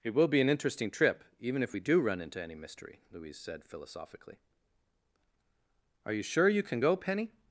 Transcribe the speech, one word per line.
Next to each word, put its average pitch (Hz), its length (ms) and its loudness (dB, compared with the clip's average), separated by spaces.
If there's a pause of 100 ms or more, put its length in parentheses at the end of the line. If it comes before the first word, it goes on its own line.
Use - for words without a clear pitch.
"It 110 120 -2
will 156 120 6
be 143 140 4
an 135 80 6
interesting 139 400 0
trip - 340 2 (160)
even 127 220 -2
if 120 140 -4
we 98 80 -4
do 156 200 4
run 98 200 0
into 85 200 -8
any 82 140 -10
mystery," - 460 -16 (100)
Louise 80 280 -12
said 80 260 -10
philosophically. - 760 -14 (1700)
"Are 107 80 -4
you 107 100 -2
sure 175 260 4
you 208 140 2
can 120 180 -2
go, 147 160 4
Penny?" 202 360 -4 (200)